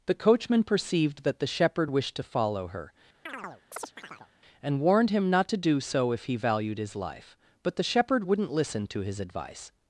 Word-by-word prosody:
The 185 - +2
coachman 230 +1 +4
perceived 160 -9 0
that 140 - -1
the 145 - -1
shepherd 165 +2 +1
wished 135 -1 -1
to - - -4
follow 105 -6 -3
her, - - -12 1.7
and 140 -1 -2
warned 205 +8 +5
him 200 -3 +1
not 185 +1 +4
to 225 - -1
do 160 -7 +2
so 125 -2 0
if 120 - -5
he 130 -2 -3
valued 110 -2 -1
his 105 -1 -7
life; 95 -3 -10 0.3
but 180 - -3
the 190 - 0
shepherd 240 +3 +2
wouldn't 200 -3 0
listen 135 -9 -2
to 105 - -6
his 100 +1 -7
advice. 90 -2 -10
145 Hz, 180 wpm, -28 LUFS, -, 1.7 s, warned